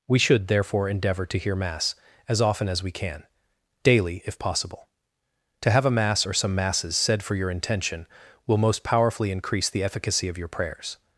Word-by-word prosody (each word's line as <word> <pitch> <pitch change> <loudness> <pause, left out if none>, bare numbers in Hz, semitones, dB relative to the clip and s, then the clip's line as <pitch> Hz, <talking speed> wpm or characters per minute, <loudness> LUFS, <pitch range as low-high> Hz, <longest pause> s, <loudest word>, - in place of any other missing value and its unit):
We 130 0 +4
should, 110 -4 +5
therefore, 100 -1 +1
endeavor 95 -1 -2
to 95 +1 -3
hear 95 +1 -3
Mass 90 -5 -2 0.3
as 115 +1 +1
often 105 -2 +1
as 90 0 -2
we 95 - -6
can, - - -7 0.6
daily, 105 -9 +4
if - - -9
possible. - - -4 0.7
To - - +3
have 135 +1 +5
a 135 - +4
Mass 105 -4 +3
or 95 - -5
some 95 -1 +1
Masses 95 -3 0
said 110 +2 +3
for 105 - -3
your 95 -1 -2
intention 90 -3 -3 0.4
will 110 - +3
most 110 -1 +2
powerfully 115 -3 +2
increase 95 +1 -1
the 100 - -3
efficacy 95 -1 -1
of 90 - -8
your 85 -1 -8
prayers. - - -7
100 Hz, 190 wpm, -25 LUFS, 95-110 Hz, 0.7 s, should